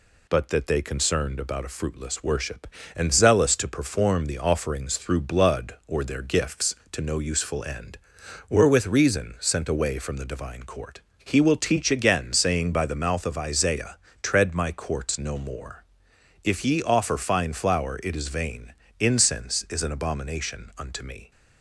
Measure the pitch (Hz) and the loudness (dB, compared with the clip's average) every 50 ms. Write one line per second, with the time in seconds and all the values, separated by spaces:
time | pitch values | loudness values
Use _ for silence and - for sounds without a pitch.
0 | _ _ _ _ _ _ - 78 73 - 82 78 - - 78 73 69 - 78 69 | _ _ _ _ _ _ 0 0 0 2 -2 -2 0 0 -2 -2 0 -2 -4 -2
1 | - - 85 78 73 69 67 65 67 67 67 67 67 69 - - 82 73 - 67 | 0 0 0 0 0 -2 -4 -6 -6 -6 -6 -6 -6 -8 -8 -6 -6 -6 -6 -8
2 | 65 67 - - - 78 76 69 - - - - - - - - - - - - | -10 -10 -10 -6 -2 -2 0 0 -2 -6 -8 -12 -16 -20 -18 -18 -20 -14 -4 -2
3 | 85 80 - - 110 113 117 101 80 69 - - - 69 - - 73 - - 101 | 0 2 4 6 8 8 8 6 4 4 2 0 -2 -6 -6 -8 -8 -4 0 2
4 | 104 104 95 85 78 73 69 65 67 87 87 - - 82 76 69 67 65 - - | 2 4 4 2 0 -2 -4 -2 2 2 2 2 0 -4 -4 -4 -4 -6 -6 -6
5 | - - 90 85 71 67 80 90 95 90 76 62 62 57 - _ _ - 82 76 | 0 0 0 0 0 0 2 4 4 4 4 0 -6 -10 -16 _ _ -6 -4 -4
6 | 67 67 67 64 67 65 - 90 69 69 - - - - - _ _ _ - - | -4 -4 -6 -8 -6 0 0 0 0 0 -6 -4 -4 -4 -4 _ _ _ -8 -6
7 | 78 76 78 78 73 78 76 - - - - 71 - 78 69 57 58 57 64 - | -4 -2 -2 -2 -2 -2 -2 -4 -4 -4 -6 -6 -6 -6 -8 -10 -12 -14 -18 -20
8 | _ _ _ - - - - - - - - 101 120 147 139 127 - 98 98 139 | _ _ _ -20 -18 -18 -18 -18 -8 2 6 8 8 8 8 6 4 4 4 4
9 | 151 139 104 73 58 57 58 - - - - 85 80 80 80 76 78 71 67 65 | 4 4 2 0 -6 -8 -12 -4 -2 -2 0 0 0 0 0 0 0 0 -2 -4
10 | - - 71 67 67 65 76 65 67 64 60 62 62 - - - - - - - | -6 -6 -8 -8 -6 -8 -8 -8 -8 -10 -12 -14 -14 -14 -14 -14 -14 -14 -16 -20
11 | _ _ _ _ _ - - 143 151 156 151 143 - - 160 156 - - 139 127 | _ _ _ _ _ 4 4 6 6 6 4 4 2 0 0 2 2 0 0 4
12 | 110 110 98 73 60 60 - - - 90 87 85 82 87 82 82 80 71 73 73 | 4 4 4 4 0 0 0 2 2 4 2 2 2 2 2 2 0 0 -2 -2
13 | 85 87 90 87 - 85 73 78 76 76 76 - - 87 80 71 - - - _ | 0 0 0 0 -2 -4 -4 -4 -6 -2 0 0 2 2 0 -2 -6 -10 -16 _
14 | _ - _ _ - - - 98 98 92 82 87 87 82 80 - - - 80 67 | _ -20 _ _ -4 2 4 4 4 4 2 -2 -2 -2 -4 -8 -6 -4 -4 -4
15 | 64 - - - 71 73 73 69 67 67 64 58 58 - - - _ _ _ _ | -2 -6 -6 -4 -4 -4 -4 -4 -6 -8 -8 -10 -10 -14 -16 -18 _ _ _ _
16 | _ _ _ _ _ _ _ _ _ 104 95 - - 127 151 165 - - 117 117 | _ _ _ _ _ _ _ _ _ -2 -2 0 0 0 0 2 2 4 2 2
17 | 104 - - - - - 98 92 87 80 78 - - 95 92 80 69 67 65 - | 4 2 -2 -2 0 0 0 2 2 -2 -4 -2 0 2 2 2 0 -4 -8 -6
18 | - 92 78 76 71 71 71 82 82 80 57 60 60 - - _ _ _ _ _ | -6 -6 -4 -4 -6 -4 -4 -4 -4 -4 -6 -10 -16 -18 -20 _ _ _ _ _
19 | 107 117 123 120 - - - 58 60 62 - - - - - 78 80 73 73 71 | 2 2 4 4 2 2 2 -4 -6 -6 -6 -6 -6 -4 -6 -4 -4 -4 -4 -2
20 | 82 82 76 71 67 71 80 78 71 - - - - - - - 73 67 65 - | -2 -2 -2 -4 -4 -6 -6 -6 -6 -8 -10 -12 -16 -16 -14 -12 -12 -10 -10 -12
21 | - 65 - - - _ _ _ _ _ _ _ | -12 -12 -14 -16 -18 _ _ _ _ _ _ _